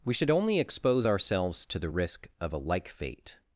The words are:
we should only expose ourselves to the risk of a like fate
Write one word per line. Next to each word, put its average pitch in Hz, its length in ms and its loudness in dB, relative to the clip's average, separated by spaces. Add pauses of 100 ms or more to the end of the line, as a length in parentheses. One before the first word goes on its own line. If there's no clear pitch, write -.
we 120 120 0
should 151 160 2
only 202 280 2
expose 127 480 2
ourselves 95 640 2
to - 120 -6
the 85 100 -2
risk 85 420 -2 (100)
of 82 140 -4
a 76 60 -4
like 85 300 -2
fate - 500 -10 (160)